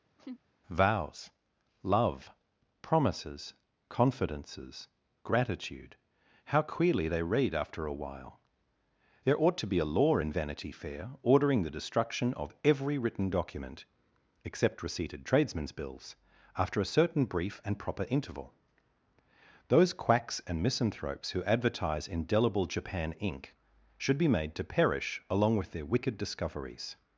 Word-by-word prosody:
Vows, - - +1 0.5
love, - - +1 0.5
promises, 130 - 0 0.3
confidences, 75 - -2 0.4
gratitude, 65 -2 -2 0.5
how 150 +2 +4
queerly 165 - +1
they 85 0 -1
read 85 - +2
after 80 - -4
a 75 - -4
while! 70 -2 -11 0.9
There 140 +4 +3
ought 175 +3 +5
to 115 - -3
be 95 -3 +1
a 75 - +1
law 75 - +4
in 75 -1 -1
Vanity 75 -2 -5
Fair 75 - -10
ordering 140 -3 +5
the 80 - -5
destruction 120 - -1
of - - -8
every 145 -1 +3
written 110 -5 -1
document 90 -3 -5 0.6
(except - - -1
receipted 65 - -6
tradesmen's 130 - +2
bills) 65 -1 -11 0.4
after - - 0
a 100 - -2
certain 155 -3 +4
brief 95 -1 -4
and 100 -1 -4
proper - - -5
interval. 95 - -3 1.2
Those 180 +1 +7
quacks 115 0 +1
and 85 -2 -4
misanthropes 115 - -1
who 90 - -3
advertise 110 -10 0
indelible 100 +4 +1
Japan 80 -1 -4
ink 90 -10 -6 0.4
should 135 0 +1
be 170 - +3
made 80 - +1
to - - -5
perish - - +1
along 105 +4 +4
with 100 - -2
their 80 -3 -7
wicked 125 - -1
discoveries. 70 -10 -6
100 Hz, 130 wpm, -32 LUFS, -, 1.2 s, Those